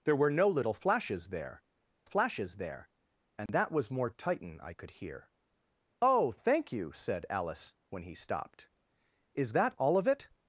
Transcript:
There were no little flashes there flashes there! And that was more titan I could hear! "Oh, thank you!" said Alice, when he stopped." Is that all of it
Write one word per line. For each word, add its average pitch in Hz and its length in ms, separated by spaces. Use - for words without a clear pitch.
There 151 120
were 147 160
no 170 160
little 127 260
flashes 107 560
there 78 320
flashes 113 540
there! 78 300
And 104 160
that 190 160
was 147 180
more 127 220
titan 90 500
I 85 140
could - 260
hear! 76 300
"Oh, 240 320
thank 285 400
you!" 85 220
said 90 380
Alice, 90 420
when 90 140
he 87 100
stopped." - 560
Is 127 180
that 208 260
all 147 180
of 190 100
it 277 220